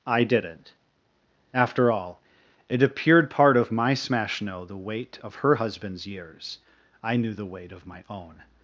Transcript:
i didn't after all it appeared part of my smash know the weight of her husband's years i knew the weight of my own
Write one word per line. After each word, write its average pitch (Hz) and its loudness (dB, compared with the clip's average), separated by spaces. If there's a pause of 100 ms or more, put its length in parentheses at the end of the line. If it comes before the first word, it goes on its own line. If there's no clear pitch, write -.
i 120 2
didn't 98 0 (800)
after 123 4
all 92 -6 (480)
it 123 0
appeared 156 4
part 143 6
of 117 2
my 117 0
smash 117 -4
know 92 -8
the 98 -14
weight 107 -10
of 104 -14
her 143 4
husband's 104 -4
years 87 -14 (460)
i 113 0
knew 113 -2
the 104 -8
weight 90 -12
of 90 -18
my 87 -16 (100)
own 85 -14 (260)